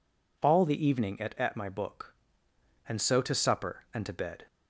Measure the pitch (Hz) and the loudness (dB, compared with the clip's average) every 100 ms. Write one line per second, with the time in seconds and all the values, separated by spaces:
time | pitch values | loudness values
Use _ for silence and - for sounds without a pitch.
0 | _ _ _ _ 139 170 170 147 147 127 | _ _ _ _ 4 6 4 2 2 2
1 | 101 98 107 - 123 - 101 101 98 - | -2 -2 -8 -4 -4 -4 -6 -6 -6 -8
2 | - _ _ _ _ _ _ _ - 110 | -20 _ _ _ _ _ _ _ -8 -4
3 | - 127 127 131 - 110 92 - _ 117 | 2 2 2 0 2 0 -2 -8 _ -8
4 | 101 90 87 85 - _ | -6 -6 -8 -8 -18 _